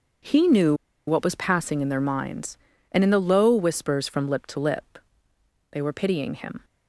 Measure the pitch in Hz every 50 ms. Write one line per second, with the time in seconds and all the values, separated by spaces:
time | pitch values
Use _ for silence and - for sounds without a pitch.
0 | _ _ _ _ _ - - 294 349 359 269 202 175 151 147 - _ _ _ _
1 | _ - 160 151 - 180 - - - - 185 170 - - 156 147 139 139 135 135
2 | 139 139 135 135 131 131 - - - - - _ _ _ _ _ _ _ - 190
3 | 190 196 208 202 185 175 185 196 208 233 240 220 170 170 160 - - - 143 139
4 | 139 - - 147 139 139 139 127 - - - 143 143 151 - - _ _ _ -
5 | _ _ _ _ _ _ _ _ _ _ _ _ _ _ - 147 143 147 139 -
6 | - 190 185 151 135 - 147 - - - - - _ _ _ _ _